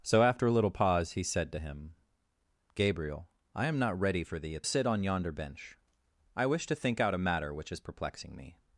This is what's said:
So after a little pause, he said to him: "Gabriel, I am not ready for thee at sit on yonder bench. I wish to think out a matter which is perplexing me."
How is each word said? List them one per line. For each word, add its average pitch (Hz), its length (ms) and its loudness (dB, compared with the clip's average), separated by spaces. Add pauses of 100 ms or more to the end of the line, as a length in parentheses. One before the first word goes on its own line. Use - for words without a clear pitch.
So 113 200 6
after 123 240 4
a 117 40 4
little 110 200 4
pause, 90 400 4
he 92 100 -4
said 85 300 -2
to 78 80 -8
him: 76 360 -10 (800)
"Gabriel, 82 540 0 (260)
I 113 120 -2
am 156 120 0
not 107 220 0
ready 92 240 2
for 82 160 -6
thee 78 160 -6
at 76 80 -8
sit 131 240 0
on 107 160 2
yonder 92 300 0
bench. 73 440 -10 (600)
I 127 100 0
wish 156 220 -2
to 156 80 -2
think 120 240 -2
out 101 160 2
a 92 100 0
matter 80 260 0
which 76 200 -8
is 85 80 -8
perplexing - 560 -8
me." - 220 -16 (200)